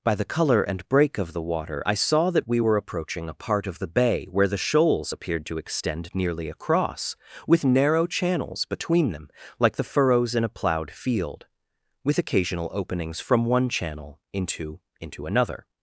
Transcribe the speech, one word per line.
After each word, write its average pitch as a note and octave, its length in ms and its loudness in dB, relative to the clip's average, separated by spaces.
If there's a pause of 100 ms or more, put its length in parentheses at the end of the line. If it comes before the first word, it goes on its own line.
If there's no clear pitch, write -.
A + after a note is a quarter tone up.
By G#2+ 120 2
the G2 100 -2
color C#3 380 4
and F#2+ 260 -4
break C#3+ 300 4
of E2 140 -4
the E2 100 -2
water D#2 400 -4
I G#2 120 0
saw D#3+ 360 2
that E3+ 160 0
we A#2+ 140 0
were A2 180 4
approaching E2 540 -6
a - 40 -14
part G#2 320 -2
of F2 120 -8
the F#2 80 -4
bay F2 440 0
where G2 160 4
the F#2+ 120 -2
shoals D3 520 2
appeared D#2+ 380 -4
to D#2+ 120 -4
extend E2 540 -6
nearly E2+ 380 -2
across, - 640 -4 (320)
with D#3+ 180 4
narrow C#3+ 440 4
channels E3+ 580 -2
between D#3+ 460 0
them D2+ 180 -10 (300)
like A#2 160 2
the - 140 -4
furrows B2 440 4
in A#2 80 2
a A2+ 60 0
plowed D#2+ 420 -2
field, G2 560 -4 (560)
with C#3+ 160 0
occasional F2 540 0
openings F2 480 -4
from A#2 240 2
one B2 240 2
channel D2+ 500 -6 (140)
into E2+ 480 -4 (200)
into D2+ 260 -10
another. G2 400 -2 (160)